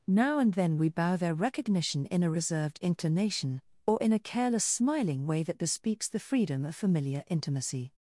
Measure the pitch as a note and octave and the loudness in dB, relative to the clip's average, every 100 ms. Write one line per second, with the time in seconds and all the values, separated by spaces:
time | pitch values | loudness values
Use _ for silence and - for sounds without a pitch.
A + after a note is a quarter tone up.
0 | - F#3+ C4 D4+ A#3 F#3+ F3 D3+ D#3+ E3 | 4 4 4 4 2 2 2 2 2 2
1 | E3+ F3+ E3+ D#3+ A#3 - A#3+ F#3 D#3 C#3+ | 0 2 0 0 -2 -2 0 0 0 -4
2 | C#3 F3+ E3+ E3 D#3+ D#3+ D3+ - F3+ E3+ | -2 0 2 0 -2 -2 -2 -2 -2 0
3 | E3 E3 G#3 - C3+ C3 _ - - A3 | 0 0 0 -2 -4 -6 _ -6 0 2
4 | A3 A3 - A#3 B3 A3+ - - B3 D#4 | 2 2 0 -2 0 0 0 0 0 2
5 | G3 C3+ D3 D#3+ E3 - E3+ - A3 G#3+ | 0 -2 -2 -2 -2 -4 -4 -2 -4 -4
6 | - G#3+ - C4+ F#3 C3+ D3 D#3+ G3 E3 | -4 -6 -2 0 2 0 -4 -2 2 2
7 | C#3 C#3 - E3 D3+ C#3 - C3 B2+ _ | 0 -4 -2 -2 0 -2 -2 -6 -8 _
8 | _ | _